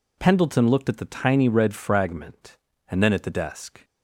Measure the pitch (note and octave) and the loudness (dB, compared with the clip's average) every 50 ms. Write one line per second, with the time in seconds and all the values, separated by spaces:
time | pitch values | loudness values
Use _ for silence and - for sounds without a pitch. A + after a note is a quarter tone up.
0 | _ _ _ _ - F3 G3 F#3 F3 C#3+ - C3 A#2+ A#2 C3 C3+ - - - - | _ _ _ _ 2 2 4 4 2 0 2 2 2 4 2 0 0 -4 -6 -6
1 | G2 - - - - C3 C3+ C3+ C3 B2 A2 A2+ A2+ G#2 G#2 - - - G#2 G2+ | -10 -14 -10 -2 0 0 2 4 2 2 2 2 2 0 -2 -6 -4 0 0 0
2 | F#2+ F2+ F2 D#2+ D2 - - _ _ - - _ _ _ _ _ _ _ G#2 F#2 | 0 -2 -6 -12 -14 -16 -20 _ _ -20 -20 _ _ _ _ _ _ _ -2 0
3 | G#2 G#2+ G2+ F2+ - F#2+ E2+ F#2 E2 D2 - - - - _ - _ _ _ _ | 2 2 0 0 -4 -6 -6 -6 -6 -6 -10 -16 -20 -20 _ -20 _ _ _ _